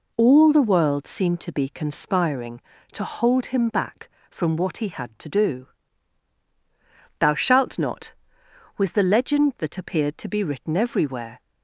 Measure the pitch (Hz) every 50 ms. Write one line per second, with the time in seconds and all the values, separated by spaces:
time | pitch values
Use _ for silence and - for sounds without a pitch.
0 | _ _ _ - 233 247 277 302 311 311 285 302 262 208 190 175 160 147 143 143
1 | - - - - 196 175 175 170 - - - - 135 135 _ - 156 151 143 -
2 | - _ 196 185 175 160 143 127 120 120 117 120 _ _ _ _ _ _ - -
3 | 196 - - - - 240 254 254 240 - - 247 233 226 - 196 131 - - _
4 | - _ _ _ _ _ - - 175 165 160 156 180 185 - - 226 196 - -
5 | 123 - _ _ - 147 - 202 214 185 127 127 131 _ _ _ _ _ _ _
6 | _ _ _ _ _ _ _ _ _ _ _ _ _ _ _ _ _ _ _ -
7 | _ _ _ _ 170 151 151 - - - 254 262 269 - - - 151 127 - -
8 | - - _ _ _ _ _ _ _ _ _ - - - _ - 196 180 - 214
9 | 190 180 196 233 254 - 294 285 294 285 - - 160 151 - - 180 - - 160
10 | 147 147 147 - - 185 214 208 202 156 135 - _ 160 156 180 233 240 - 220
11 | 160 131 131 123 117 113 123 - _ _ _ _